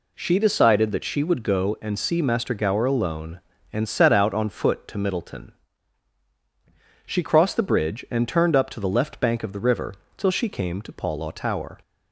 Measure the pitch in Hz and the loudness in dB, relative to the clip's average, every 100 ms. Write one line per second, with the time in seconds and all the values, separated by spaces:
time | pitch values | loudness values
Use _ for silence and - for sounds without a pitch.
0 | _ - - 190 208 - 120 104 110 101 | _ -14 0 2 2 4 4 6 2 0
1 | - 143 160 151 107 95 95 - 107 104 | -4 -4 0 -2 0 0 0 -2 -4 -4
2 | - 170 143 120 - 107 104 101 127 135 | -2 0 0 -2 -2 -2 0 0 0 0
3 | 90 80 80 87 _ _ _ 107 110 - | -2 -4 -8 -12 _ _ _ -6 -6 2
4 | 160 107 101 98 107 - 135 - - 104 | 4 6 2 0 -2 0 -2 -2 -6 -4
5 | 98 90 - - - _ _ _ _ _ | -2 -4 -6 -14 -14 _ _ _ _ _
6 | _ _ _ _ _ _ _ _ _ _ | _ _ _ _ _ _ _ _ _ _
7 | - - - 156 190 - 196 101 80 107 | -4 -4 4 4 4 0 2 2 2 -4
8 | - 117 117 170 170 139 131 - 95 107 | -4 -2 0 2 4 4 2 -2 0 0
9 | 139 - 120 117 104 98 117 101 62 - | -2 -2 -2 0 -4 -2 0 0 -4 -10
10 | _ - 190 - 226 - 92 92 - - | _ -2 -2 0 -4 -2 -4 -4 -8 -6
11 | 87 78 80 - 120 95 - - _ _ | -4 -4 -6 -4 -4 -4 -6 -12 _ _
12 | _ | _